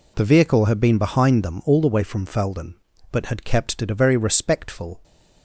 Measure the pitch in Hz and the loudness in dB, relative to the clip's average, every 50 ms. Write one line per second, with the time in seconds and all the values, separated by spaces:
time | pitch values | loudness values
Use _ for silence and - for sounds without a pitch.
0 | _ _ _ - 107 101 143 165 156 - - 113 107 107 117 104 120 117 113 104 | _ _ _ -4 2 4 4 4 4 4 2 2 2 2 2 2 2 2 2 2
1 | 104 98 - 131 127 135 131 113 92 85 80 95 - - 143 156 156 139 107 107 | 0 -2 0 2 2 4 2 2 0 -4 -8 -6 0 0 2 2 2 0 0 0
2 | 101 - - 104 95 - - 113 98 98 95 101 85 82 87 _ _ _ _ _ | -2 -2 -6 -8 -8 -4 -4 -4 -4 -4 -6 -10 -14 -14 -18 _ _ _ _ _
3 | - - - 120 - - 120 104 - - - 120 - - - - 120 95 107 104 | -18 -6 -6 -6 -4 -4 -8 -8 -2 0 0 0 0 -2 -8 -6 -4 -6 0 2
4 | 131 131 131 120 110 104 - - - - 160 - - - - - 85 85 92 - | 2 2 4 2 0 0 -2 -2 -2 -2 -4 -4 -4 -16 -14 -12 -12 -12 -12 -16
5 | - _ _ _ _ _ _ _ | -20 _ _ _ _ _ _ _